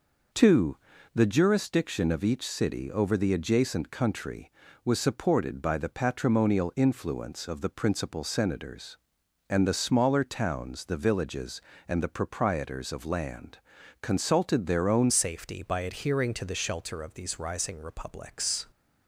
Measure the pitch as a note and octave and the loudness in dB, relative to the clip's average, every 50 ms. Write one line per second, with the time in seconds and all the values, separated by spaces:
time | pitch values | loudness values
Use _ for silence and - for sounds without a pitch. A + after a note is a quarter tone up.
0 | _ _ _ _ _ _ _ - A#3+ G#3+ F3 A#2+ E2+ D2 C2+ _ _ _ - - | _ _ _ _ _ _ _ 8 8 10 10 8 6 2 -2 _ _ _ -20 -20
1 | - _ _ A#2 A#2 G2+ G#2+ C#3+ F3 G3 G#3+ G3 - - - E3+ D#3+ - - - | -20 _ _ 4 4 4 6 4 4 4 4 2 -2 0 0 0 0 0 -2 0
2 | F2 E2 E2 D2 G2 G#2+ B2+ - - - - - A2+ D#2 C2 B1 C2 C2+ - G#2 | 2 2 2 2 0 0 -2 -2 -6 -10 -4 -2 -2 -2 -2 -6 -8 -6 0 0
3 | G#2 F#2 G#2+ F#2+ G2+ F#2+ F#2+ E2+ D#2 - A2+ A#2+ C3 - - F2 D2 - - - | 0 2 2 2 2 2 2 0 2 2 2 2 2 2 0 -4 -4 -4 -2 0
4 | B2+ A2+ F#2 - - C2+ A#1+ A1 - _ _ - - - - _ _ A#2+ A#2+ - | 0 0 0 -2 -8 -10 -10 -10 -14 _ _ -20 -20 -20 -20 _ _ 0 0 2
5 | - C#3 - - - F3+ E3 A#2+ E2+ C2+ C2 C2+ C#2 E2 D#2 D#2 D2+ E2 _ - | 2 0 0 0 0 2 2 2 2 -2 -6 -2 -2 -2 0 0 -2 -6 _ -2
6 | B2 B2 - - - B2+ A2+ A2+ A2 G#2+ G#2 F#2+ F2 F2 - - C3 C3+ B2+ - | -2 -2 -2 0 2 2 4 4 4 4 4 4 2 0 2 4 4 4 2 2
7 | - E2 C#2 A#1+ A#1+ A#1+ - - - E2+ E2 D2 F#2+ F#2 _ - - G#2+ G2 - | -4 -4 -4 -4 -6 -10 -10 -10 -8 -8 -6 -4 -4 -6 _ 0 2 2 2 0
8 | - - - E2 D2+ - - - A2 F#2+ C#2+ B1 - C2 A#1 - - - - _ | -4 -6 -6 -6 -6 -4 -2 0 0 0 -2 -4 -8 -12 -12 -14 -16 -18 -20 _
9 | _ _ _ _ _ _ _ _ _ _ G2+ G2 F#2+ F#2+ F2+ - - - B2+ A#2+ | _ _ _ _ _ _ _ _ _ _ 2 4 4 4 2 0 0 2 4 4
10 | A#2+ C3+ C3+ C#3+ C3 _ - - A#2 F2+ D2 B1+ B1 B1+ B1+ - - - F2+ D2+ | 4 4 2 2 0 _ -4 -4 -2 -2 -2 -4 -6 -8 -12 -12 -6 -6 -4 0
11 | D2 A2 G#2+ F#2+ D#2 C2+ - C#2 B1+ B1 - - _ - - - _ - F2 F2 | 2 0 2 2 -2 -4 -6 -8 -8 -10 -12 -16 _ -20 -20 -20 _ -4 -2 -2
12 | E2 - _ - G2 - - - B2 G#2 F2+ D2+ C2+ - C2 C2 B1+ - D2 C#2 | -2 -2 _ -4 -4 -4 -2 0 0 0 0 -2 -4 -6 -8 -8 -8 -8 -10 -8
13 | C#2 D#2 F2 F2 D#2 C2+ A#1+ A1+ - - - - _ _ - - - - - _ | -6 -4 -4 -4 -4 -6 -8 -12 -16 -18 -20 -20 _ _ -20 -20 -20 -20 -20 _
14 | - - G2 F2+ - - E3 E3 F#3 - - B2+ F#2 E2 F2 E2+ F2 G2+ G#2+ A#2 | -2 -2 -2 0 2 2 2 2 2 2 0 0 0 0 0 2 2 4 4 4
15 | B2+ B2 A#2 - - G2+ E2 - - - G#2 F#2 F#2 - F#2 F2+ F2+ F2+ - - | 4 4 2 2 0 -2 -6 -8 -12 -12 -12 -12 -6 -4 -4 -4 -4 -6 -8 -6
16 | - D3 C#3 C3+ B2+ A#2+ A2+ - G#2+ F2+ F#2 - - - F2+ E2 - - F#2 E2 | -4 -2 0 0 0 -2 -2 -6 -6 -6 -6 -6 -4 -4 -4 -6 -6 -8 -10 -8
17 | D#2 E2 _ - F#2 F2+ - - E2 E2 F2+ F2 - - F#2 D#2 D#2 E2 - - | -10 -10 _ -10 -8 -8 -8 -6 -6 -6 -4 -4 -6 -6 -6 -10 -12 -10 -10 -10
18 | - - - - - - _ - - - - - - - _ _ _ _ _ _ | -12 -10 -12 -14 -16 -16 _ -6 -4 -2 -2 -4 -6 -12 _ _ _ _ _ _
19 | _ | _